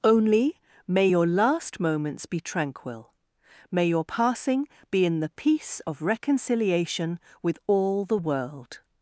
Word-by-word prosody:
Only, 220 Hz, -, +5 dB, 0.3 s
may 190 Hz, +1 st, +4 dB
your 175 Hz, -2 st, +5 dB
last 220 Hz, -, +1 dB
moments 150 Hz, -3 st, -2 dB
be 175 Hz, -, -5 dB
tranquil. 130 Hz, -8 st, -6 dB, 0.6 s
May 175 Hz, -1 st, +2 dB
your 165 Hz, -1 st, +1 dB
passing 255 Hz, -, 0 dB, 0.2 s
be 190 Hz, -1 st, +4 dB
in 165 Hz, -2 st, 0 dB
the 155 Hz, 0 st, -2 dB
peace 305 Hz, -, -1 dB
of 160 Hz, -3 st, -7 dB
reconciliation 195 Hz, -, 0 dB, 0.2 s
with 170 Hz, -1 st, -1 dB
all 195 Hz, 0 st, +2 dB
the 215 Hz, +3 st, +1 dB
world. 140 Hz, -, -5 dB
180 Hz, 135 wpm, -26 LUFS, 160-220 Hz, 0.6 s, Only